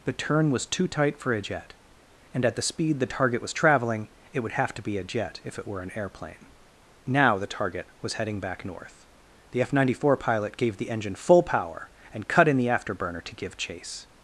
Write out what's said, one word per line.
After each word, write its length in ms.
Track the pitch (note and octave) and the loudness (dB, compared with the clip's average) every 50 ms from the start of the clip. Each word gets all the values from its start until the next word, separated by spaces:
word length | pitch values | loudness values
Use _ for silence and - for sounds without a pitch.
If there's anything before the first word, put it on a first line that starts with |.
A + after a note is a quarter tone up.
| _ | _
The 100 | D3 B2+ | -6 -6
turn 360 | - - - D3 D#3 D#3 D3+ | -4 -2 0 2 4 4 4
was 160 | C3 A2+ - | 2 0 -2
too 220 | - - - F#3 | -2 0 0 0
tight 300 | E3+ - D3+ D3 C#3+ D3 | 0 2 0 0 0 0
for 160 | - - C3+ A#2 | -4 -2 -2 -2
a 80 | G#2+ | -2
jet, 340 | G2 - G2+ E2 - - - _ - - - - - - - - - - - | -2 -6 -8 -8 -10 -14 -20 _ -20 -20 -20 -20 -20 -20 -20 -20 -20 -8 -2
and 120 | C3 B2 | 2 2
at 100 | A#2 - | 2 2
the 60 | - | 0
speed 380 | - - - - E3 D#3 D3+ C3 | -4 -4 -2 0 0 0 2 0
the 60 | B2+ | 0
target 360 | - - - C3+ B2 A#2+ A#2 | -2 0 0 2 2 2 -2
was 120 | - A2 - | -4 -6 -4
traveling 560 | - - D#3+ D3 C3 A#2+ A#2 A2+ G#2+ G#2+ - - - - - | 4 6 6 6 6 4 0 -2 -4 -4 -8 -14 -20 -20 -8
it 100 | - C#3 | -6 -4
would 100 | A2+ G#2 - | -4 -2 0
have 200 | - C3 A#2 - | 0 -2 -2 -2
to 60 | - | -6
be 160 | G#2 A2 G2+ | -6 -4 -4
a 60 | G2 F2+ | -4 -6
jet 380 | F#2 - A#2+ G2+ D#2+ - - - | -4 -4 -4 -4 -4 -8 -12 -14
if 140 | A2 - | -12 -12
it 100 | - F#2+ | -10 -10
were 140 | A2 G2+ F#2 | -8 -8 -8
an 100 | F2+ F#2 - | -8 -8 -8
airplane. 560 | A2+ G2+ F#2 - - F2 D#2 - - - - - - - - _ - - - - - - | -6 -8 -8 -8 -12 -14 -14 -14 -18 -20 -20 -20 -20 -20 -20 _ -20 -20 -20 -20 -12 -4
Now 320 | - B2+ C#3+ C#3+ B2 G#2+ F#2+ | 0 2 4 6 6 4 2
the 80 | G2+ | -2
target 400 | - - - G#2+ F#2 E2+ F2+ - - - - - | -6 -4 -4 -2 -2 -2 -4 -10 -10 -14 -10 -8
was 100 | G#2+ - | -6 -4
heading 260 | - A2+ G#2+ G#2 G2 | -4 -4 -4 -4 -4
back 240 | F#2+ F#2+ F2+ - - | -6 -6 -8 -8 -10
north. 440 | G2 E2+ - - - - - - - - - - - - - - - | -10 -10 -10 -14 -16 -20 -20 -20 -20 -20 -20 -20 -20 -20 -20 -20 -6
The 100 | - B2 | -2 -2
F 120 | A#2+ - C#3 | 0 2 4
ninety 260 | C#3 C3+ B2 A2+ - | 4 4 4 2 2
four 160 | - D3 C3+ | 4 4 4
pilot 400 | - - C3 A#2 G#2+ G#2 G2+ - | 4 2 0 0 0 0 -4 -2
gave 220 | - B2+ A#2 G2+ | 0 0 0 0
the 120 | - A#2 - | -4 -6 -4
engine 260 | A#2 A2 G#2 G2+ G2 | -4 -4 -4 -6 -8
full 280 | - - - F3 F3 E3+ | -6 6 8 8 8 8
power 480 | - - A2+ F#2 E2 D#2+ - - - - - - - - | 4 -2 -2 -2 -4 -8 -12 -14 -16 -20 -20 -20 -14 -12
and 160 | A2+ G#2 - | -10 -6 2
cut 180 | - - E3 | 4 6 6
in 80 | D3+ C#3 | 6 4
the 140 | C3 A#2+ A#2+ | 4 2 2
afterburner 540 | A#2+ A2 - - G2+ F2+ F#2+ F2 F2 E2+ - | 0 0 -2 -6 -6 -4 -4 -6 -6 -8 -10
to 100 | - - | -12 -12
give 220 | - G2 F2+ - | -10 -10 -10 -8
chase. 500 | - - - F2 F2 - - - - - - - - | -10 -10 -10 -10 -12 -12 -14 -14 -14 -16 -20 -20 -20